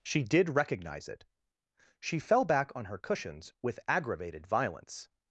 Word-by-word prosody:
She 155 - +1
did 165 - +5
recognize 95 - -1
it. - - -13 0.7
She 165 - -2
fell 220 - +5
back 140 - +2
on 125 - -8
her 100 0 -9
cushions 80 -4 -6
with - - -3
aggravated 85 -2 -2
violence. - - -2
130 Hz, 145 wpm, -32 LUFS, -, 0.7 s, did